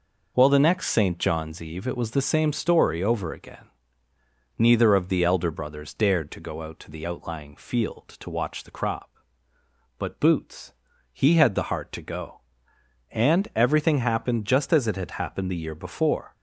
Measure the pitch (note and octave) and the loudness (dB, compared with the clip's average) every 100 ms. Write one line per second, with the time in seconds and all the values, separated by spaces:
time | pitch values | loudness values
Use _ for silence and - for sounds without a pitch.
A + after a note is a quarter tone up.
0 | _ _ _ - C3+ C#3 D3+ F3+ - - | _ _ _ 4 6 6 4 2 0 2
1 | G2 E2+ F#2+ E2 D#2+ D#2+ D#2+ E2+ A#2 B2 | 2 0 0 0 -2 -8 -8 -6 -4 -4
2 | A2+ C#3 - D#3 D#3 - - E3+ G#2 E2 | -2 -2 0 0 0 -2 0 2 2 2
3 | G2 A#2 F2+ D2 - - - _ _ _ | 0 0 -2 -8 -14 -18 -20 _ _ _
4 | _ _ _ _ _ - A#2 A#2 A2+ G2 | _ _ _ _ _ 0 4 6 6 4
5 | F2+ F2+ F2 F2+ E2+ D#2 D2+ D2 D2+ - | 2 0 2 2 0 -4 -8 -10 -12 -2
6 | G#2 F2+ D2 E2 E2 D#2 D#2+ D#2+ - D#2 | 0 0 -2 -10 -10 -8 -8 -12 -14 -8
7 | E2+ E2+ - D#2+ D2 C#2+ - A#2+ G2+ - | -8 -6 -8 -8 -10 -18 -4 -2 -2 -6
8 | - - - E2 D#2 - - - G#2 F2+ | -18 -14 -8 -4 -4 -6 -16 -6 -4 -4
9 | - _ _ _ _ _ _ _ _ _ | -10 _ _ _ _ _ _ _ _ _
10 | F#2+ - D#3 D3+ - - - _ _ _ | -8 0 2 2 -2 -20 -20 _ _ _
11 | _ - D#3 E3+ C3 F#2+ - E2+ D2 - | _ 0 4 6 4 2 -2 -4 -6 -12
12 | D#2 F2 D#2+ - _ _ _ _ _ _ | -8 -8 -8 -14 _ _ _ _ _ _
13 | _ A2 B2 F3 G3+ - B2 D3+ D#3+ D3 | _ 0 2 2 -2 0 2 4 2 0
14 | A#2+ A2+ - A#2 G#2 C3 - D#3 A2+ G2 | 0 -2 0 -2 2 0 2 0 2 -2
15 | E2+ - F2+ - F#2 F2+ D#2 D2+ F2+ - | -6 -6 -6 -2 -2 -2 -4 -6 -10 -2
16 | D#3+ G2 - _ | 0 0 -6 _